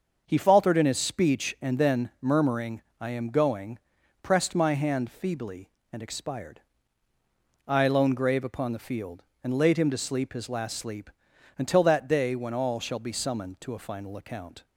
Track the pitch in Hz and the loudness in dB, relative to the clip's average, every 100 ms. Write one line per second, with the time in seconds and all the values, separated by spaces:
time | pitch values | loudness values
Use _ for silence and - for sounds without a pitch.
0 | _ _ _ 151 196 196 185 165 151 123 | _ _ _ 2 8 8 8 4 4 2
1 | - - 170 127 - - 135 127 147 127 | -4 0 2 2 -2 -6 -4 2 2 2
2 | 120 _ 131 151 143 117 117 110 _ _ | -4 _ 0 2 2 0 -6 -10 _ _
3 | 117 120 117 135 147 104 101 120 _ _ | -8 -6 -2 2 2 0 -8 -14 _ _
4 | _ _ - 185 - 180 160 143 147 135 | _ _ 0 0 2 0 2 2 0 0
5 | 120 - 185 156 110 92 98 _ _ 117 | -4 -6 -6 -6 -8 -12 -16 _ _ -14
6 | 113 - - 127 80 - _ _ _ _ | -12 -10 -8 -10 -12 -18 _ _ _ _
7 | _ _ _ _ _ _ - 139 135 139 | _ _ _ _ _ _ -2 2 4 4
8 | 139 127 131 135 127 - 123 117 - 120 | 4 2 0 0 -2 -6 -6 -6 -6 -6
9 | 92 87 _ _ 127 131 160 160 156 131 | -6 -12 _ _ -4 2 4 4 2 0
10 | - 131 131 123 110 120 113 - 120 104 | -4 -4 -4 -8 -6 -6 -6 -8 -8 -10
11 | - _ _ _ - - 131 180 165 151 | -14 _ _ _ -18 -8 2 4 6 4
12 | 131 151 127 127 120 117 131 117 - 117 | 2 0 2 -2 -4 -2 -2 -4 -6 -8
13 | 117 107 139 117 92 92 - 110 - 101 | -6 -6 -4 -4 -6 -10 -10 -10 -10 -10
14 | 98 98 - 113 85 - _ | -10 -12 -12 -12 -12 -18 _